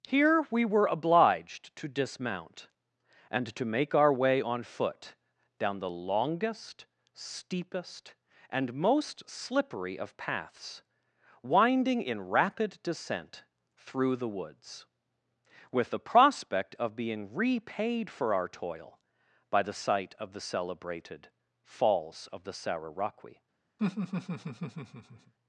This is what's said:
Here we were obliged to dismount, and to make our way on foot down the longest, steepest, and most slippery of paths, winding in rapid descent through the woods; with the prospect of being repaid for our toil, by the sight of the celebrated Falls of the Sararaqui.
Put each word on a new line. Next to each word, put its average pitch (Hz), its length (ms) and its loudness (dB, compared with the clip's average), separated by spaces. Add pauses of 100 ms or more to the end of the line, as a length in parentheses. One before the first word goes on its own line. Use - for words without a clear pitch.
Here 302 420 4
we 233 160 2
were 208 220 4
obliged 147 880 4
to 156 100 -8
dismount, 123 800 -6 (600)
and 117 240 -2
to 135 100 -4
make 120 300 0
our 147 180 6
way 131 300 2
on 120 220 -4
foot - 500 -6 (440)
down 101 200 -2
the 95 120 -4
longest, 123 960 -4 (260)
steepest, - 1000 -10 (340)
and 123 260 -2
most 226 560 0
slippery 110 680 -4
of 98 180 -8
paths, - 680 -8 (600)
winding 240 600 4
in 110 200 -4
rapid 156 600 0
descent 98 640 -6 (320)
through 131 400 0
the 123 120 -6
woods; 87 580 -12 (840)
with 123 220 2
the 107 100 -4
prospect - 760 6
of 113 200 -4
being 110 380 -6
repaid 233 760 -2
for 113 240 -2
our 90 140 0
toil, 82 520 -10 (500)
by 101 140 4
the 98 100 -4
sight 101 420 -2
of 98 180 -12
the 98 80 -10
celebrated 87 880 -8 (340)
Falls 87 640 0
of 95 160 -14
the 98 100 -10
Sararaqui. 85 880 -8 (2000)